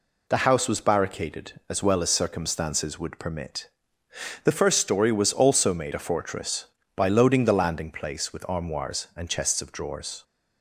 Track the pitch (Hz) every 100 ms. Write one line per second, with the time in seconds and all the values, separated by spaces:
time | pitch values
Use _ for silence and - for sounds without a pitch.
0 | _ _ _ 117 131 127 - 107 - 104
1 | 95 - 80 - - - _ 92 98 92
2 | 85 - 87 - 80 - 80 73 78 -
3 | 80 - 87 78 64 - - _ _ _
4 | _ - - - - 151 196 - - 98
5 | 113 107 104 - 131 135 107 87 73 73
6 | - 82 - - - - - _ _ -
7 | 95 107 127 131 113 98 87 82 80 -
8 | 78 71 - - - 90 85 76 65 -
9 | - - 87 - 71 - 78 - 73 71
10 | - - _ _ _ _